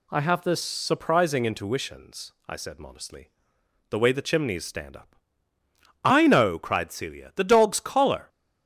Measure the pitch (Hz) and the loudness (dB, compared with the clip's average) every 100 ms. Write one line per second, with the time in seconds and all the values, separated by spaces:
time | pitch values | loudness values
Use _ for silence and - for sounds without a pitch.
0 | _ 151 147 175 180 160 - - - 160 | _ -4 0 0 0 -2 -4 -8 -4 -4
1 | - 165 175 135 117 107 101 131 - - | 2 2 2 0 -2 -2 -4 -4 -6 -12
2 | - - - _ - 80 - 73 69 62 | -18 -18 -18 _ -14 -12 -12 -14 -18 -16
3 | - 71 65 _ _ _ _ _ _ 107 | -16 -18 -20 _ _ _ _ _ _ 2
4 | 120 135 - 160 139 87 - - 71 69 | 2 2 -2 -2 0 -4 -8 -10 -12 -18
5 | - _ _ _ _ _ _ _ _ _ | -20 _ _ _ _ _ _ _ _ _
6 | - 285 320 170 104 82 - 95 85 - | 2 4 6 6 4 0 -2 -2 -2 -10
7 | 85 69 67 - 190 226 214 - - 254 | -12 -12 -12 -6 4 6 6 0 -2 0
8 | 269 110 - _ _ _ | 0 0 -8 _ _ _